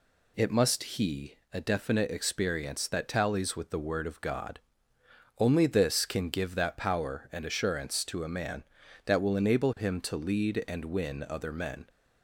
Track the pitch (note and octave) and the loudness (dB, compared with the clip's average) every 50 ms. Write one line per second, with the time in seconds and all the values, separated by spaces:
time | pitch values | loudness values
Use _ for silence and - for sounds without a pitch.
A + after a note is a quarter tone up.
0 | _ _ _ _ _ _ _ - A2+ - G#2 A#2 B2 B2 - - - - - - | _ _ _ _ _ _ _ 0 2 4 6 4 4 4 2 -2 -4 -10 -2 0
1 | A2 E2+ D2 C#2 C#2+ D2 - _ _ _ - F#2 - - G#2 G2 - - A2+ G#2+ | 0 0 0 -4 -8 -12 -16 _ _ _ -8 -6 0 0 0 0 2 2 2 2
2 | G#2 - F2 F2 - - - - G2 F2+ E2+ D#2+ D2 C#2+ C#2 - - - - F2 | 2 0 -2 -2 -4 -4 0 0 0 0 0 -2 -4 -6 -6 -6 -4 -2 -2 -4
3 | - - - A2+ G#2 G#2 G#2 G2 F#2 F#2 - E2+ D#2 _ - E2 D2+ D#2 D#2+ D#2+ | -4 0 0 2 2 2 2 0 -2 -2 -4 -6 -6 _ -4 -4 -2 -2 -4 -2
4 | D#2+ D#2+ D#2 - - D#2+ C2+ C2 - - - - _ _ _ _ _ _ _ _ | -4 -4 -8 -6 -6 -4 -4 -4 -6 -10 -12 -16 _ _ _ _ _ _ _ _
5 | _ _ - - - _ _ - A2 A#2+ C#3 D#3+ D#3 D3 - G#2+ F#2 D#2 - - | _ _ -20 -20 -20 _ _ 2 4 6 6 6 6 6 6 6 6 6 4 0
6 | - - - G2 F2+ E2+ - G2 F#2+ F2 F2+ F2+ F2 E2+ - - - G2+ F#2 E2+ | -2 0 0 -2 -2 0 0 -2 -2 -2 0 0 0 0 -2 -2 -2 0 0 0
7 | D#2 C2+ C2+ C#2 - - - F2 D2+ D#2 - - - G2+ E2+ D2 C#2 C#2 - - | 0 -4 -6 -8 -10 -10 -10 -8 -6 -4 -4 0 0 0 0 -2 -4 -4 -4 -4
8 | - - - F2+ D#2+ E2 F2 F2+ F2 F2+ F#2+ - - _ _ - - - - - | -4 -4 -4 -4 -4 -4 -4 -4 -4 -4 -6 -8 -12 _ _ -20 -20 -20 -20 -12
9 | _ - G2+ F2+ F#2+ G2+ G2 G2 G2 G#2 A2+ B2+ C#3+ C3+ B2 - G#2+ G2 F#2 F2+ | _ 2 2 4 4 2 2 4 4 4 4 4 4 0 0 0 -2 -2 -2 -2
10 | - - G2+ D#2 D2+ F2+ G2+ G#2 G#2+ G#2+ G#2 A2 - - F2+ E2+ D#2 D#2+ E2+ F#2+ | -4 -4 -6 -4 -2 -2 0 0 0 0 -2 -2 -4 -4 -6 -6 -6 -4 -2 -2
11 | E2+ D2 C#2 C#2+ C#2+ - D2+ D2 D#2 D#2 D#2 E2 F2 D2 - - C#2 _ _ _ | -2 -2 -4 -6 -6 -6 -6 -6 -6 -6 -4 -4 -6 -6 -6 -10 -14 _ _ _
12 | _ _ _ _ | _ _ _ _